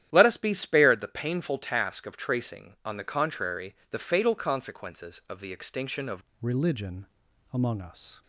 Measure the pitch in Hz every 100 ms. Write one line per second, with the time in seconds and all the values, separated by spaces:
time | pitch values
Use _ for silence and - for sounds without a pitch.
0 | _ 160 233 - 214 202 - 156 143 113
1 | 101 - 151 175 - 139 - 120 98 -
2 | - - - 123 - 101 101 101 110 104
3 | - 147 156 - 90 87 95 _ _ -
4 | - 175 233 214 165 135 - - 92 82
5 | 85 - _ 95 98 90 - 131 135 -
6 | 135 92 _ _ 117 123 170 120 95 90
7 | 98 _ _ _ _ 127 123 107 87 -
8 | - -